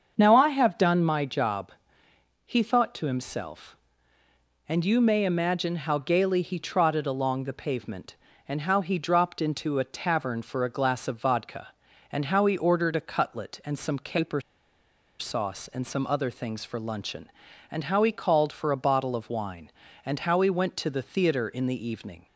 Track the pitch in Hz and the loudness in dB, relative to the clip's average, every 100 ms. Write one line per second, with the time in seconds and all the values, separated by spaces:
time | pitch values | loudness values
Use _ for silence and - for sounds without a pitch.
0 | _ - 208 233 302 277 233 - 175 175 | _ 4 8 8 6 4 2 4 2 4
1 | 165 151 139 - 117 101 92 - _ _ | 2 0 -2 0 0 -2 -6 -18 _ _
2 | _ _ _ _ _ 240 214 240 226 - | _ _ _ _ _ -2 2 2 0 -2
3 | 147 127 - 120 82 76 - - _ _ | -4 -2 -4 -8 -8 -12 -20 -20 _ _
4 | _ _ _ _ _ _ - 165 170 233 | _ _ _ _ _ _ -2 0 2 4
5 | 226 214 196 170 170 180 170 170 143 147 | 4 4 2 0 0 -2 -2 -4 -2 -2
6 | 135 175 190 185 170 180 - 190 160 156 | 2 2 4 0 -2 -6 -2 2 4 2
7 | 143 135 131 131 135 131 151 127 - 95 | -2 0 0 0 -4 -6 -4 -4 -4 -10
8 | - - _ _ - 143 160 196 170 180 | -12 -20 _ _ -8 0 4 4 2 -2
9 | 147 175 175 - 156 151 156 143 127 - | 4 4 4 0 -2 0 0 0 -2 -4
10 | 185 165 131 117 113 131 123 139 131 127 | 0 0 0 -6 -4 -2 -2 2 0 0
11 | - 117 135 120 - - - _ _ - | -4 -2 0 0 -2 -16 -16 _ _ -20
12 | _ 139 139 196 208 196 170 175 165 156 | _ -6 0 2 2 2 2 2 0 -2
13 | - - - 117 98 - - 147 - 143 | -4 -2 -2 -4 -10 -12 -8 -6 -4 -4
14 | - 170 165 147 - _ _ _ _ _ | -2 -4 -2 -4 -6 _ _ _ _ _
15 | _ _ - 120 101 - - 127 127 139 | _ _ -6 -4 -4 -8 -10 -8 -6 -4
16 | 135 139 131 - 120 110 - 117 110 107 | -2 -2 -4 -6 -8 -8 -8 -8 -6 -6
17 | - 80 80 _ - - - 160 139 196 | -8 -12 -16 _ -20 -20 -10 -8 -2 0
18 | 220 220 - 156 151 - 151 135 139 135 | 0 0 2 2 2 -2 -2 0 2 2
19 | 131 120 - 117 101 87 76 _ - - | 0 -4 -4 -6 -6 -10 -18 _ -20 -14
20 | 131 143 170 175 190 180 185 - 160 135 | -6 -4 0 2 2 0 -2 -2 -4 -4
21 | - - 175 135 113 123 127 127 117 110 | -4 0 2 2 -2 -2 -2 -2 -6 -8
22 | 104 85 _ | -10 -16 _